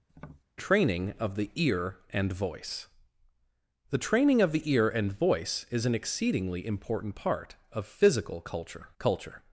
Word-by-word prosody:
Training 90 Hz, +4 st, +3 dB
of 110 Hz, -4 st, -3 dB
the 105 Hz, -1 st, -2 dB
Ear 95 Hz, -, 0 dB
and 95 Hz, -1 st, 0 dB
Voice. 95 Hz, +2 st, -6 dB, 1.0 s
The -, -, +1 dB
training 250 Hz, 0 st, +5 dB
of 180 Hz, -, +4 dB
the 155 Hz, -1 st, -1 dB
ear 110 Hz, -5 st, +5 dB
and 110 Hz, -3 st, -1 dB
voice 100 Hz, -, 0 dB
is 120 Hz, 0 st, 0 dB
an 120 Hz, -, +2 dB
exceedingly 105 Hz, -, -1 dB
important 105 Hz, 0 st, -4 dB
part -, -, -3 dB, 0.2 s
of 105 Hz, -2 st, -6 dB
physical 145 Hz, -, +3 dB
culture 85 Hz, 0 st, -9 dB
culture. -, -, -2 dB
110 Hz, 140 wpm, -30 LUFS, 95-140 Hz, 1.0 s, training